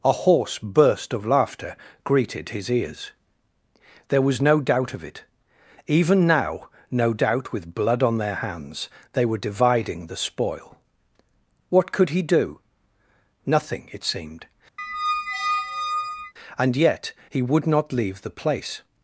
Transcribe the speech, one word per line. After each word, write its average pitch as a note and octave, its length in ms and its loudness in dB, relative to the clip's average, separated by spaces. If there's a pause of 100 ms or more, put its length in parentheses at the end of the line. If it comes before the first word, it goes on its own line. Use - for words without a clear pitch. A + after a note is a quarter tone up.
A C#3 80 4
hoarse C3+ 460 2
burst G#2+ 560 2
of G#2 120 -6
laughter A2+ 500 0 (280)
greeted - 460 0
his G#2 220 -8
ears. G#2+ 400 -2 (960)
There C#3 140 4
was C3+ 200 2
no D3+ 180 6
doubt C3 340 0
of F2 100 -10
it. - 220 -14 (640)
Even E3+ 380 4
now, A#2+ 440 0 (200)
no A#2 240 2
doubt, A#2 380 0
with E2+ 240 -8
blood A#2 260 2
on A#2 160 2
their G#2 180 -2
hands, D#2+ 540 -8 (240)
they B2 120 2
were A2 120 -2
dividing G#2 720 0
the F2 100 -10
spoil. - 600 -6 (920)
What F3+ 220 4
could F3+ 180 2
he E3+ 120 -2
do? C#3 380 0 (840)
Nothing, - 480 -2
it - 100 -12
seemed; D#2+ 440 -8 (2000)
and B2+ 180 0
yet C#3+ 380 0 (160)
he C3 120 -2
would C#3+ 260 2
not D3+ 240 2
leave G2+ 300 -2
the - 100 -10
place. - 520 -4 (200)